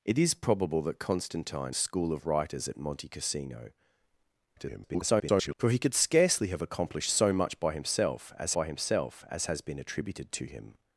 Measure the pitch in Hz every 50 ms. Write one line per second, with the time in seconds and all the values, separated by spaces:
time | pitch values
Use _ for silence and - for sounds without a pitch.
0 | _ - 110 131 170 165 - - - 123 107 95 95 78 78 80 73 80 - _
1 | - - 95 92 - - - 82 78 - 82 73 67 64 62 - - - - 92
2 | 85 82 80 71 65 82 78 76 78 - - 67 - - - - 71 73 71 -
3 | - - - 73 - - - 76 69 67 60 57 58 50 _ _ _ _ _ _
4 | _ _ _ _ _ _ _ _ _ _ _ _ - 65 55 - 50 _ - -
5 | 190 - 117 107 - - 104 95 - - 71 _ - 117 120 123 - 147 - -
6 | - - - 160 180 175 - - 110 92 92 78 85 - - - 90 78 - 76
7 | - - - - 110 101 95 92 90 - - _ - 78 78 76 69 - - -
8 | 104 80 64 58 - - - - - 85 - 85 78 78 76 - - - 110 92
9 | 67 60 - - - - - 80 - - 82 71 - 80 71 69 65 - - -
10 | 73 98 - - 65 - - - 64 - 67 53 53 53 53 _ _ _ _